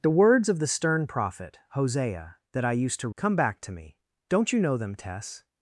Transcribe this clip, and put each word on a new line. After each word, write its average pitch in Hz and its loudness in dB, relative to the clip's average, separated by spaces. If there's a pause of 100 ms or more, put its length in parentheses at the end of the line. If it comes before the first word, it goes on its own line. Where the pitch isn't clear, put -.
The 160 4
words 220 6
of 190 0
the 156 0
stern 160 0
prophet 95 -6 (120)
Hosea 120 -2 (160)
that 123 -2
I 120 0
used 123 -2
to 120 -6
come 202 0
back 127 0
to 98 -12
me. 80 -16 (320)
Don't 220 2
you 240 2
know 147 2
them, 101 -6
Tess? - -12 (180)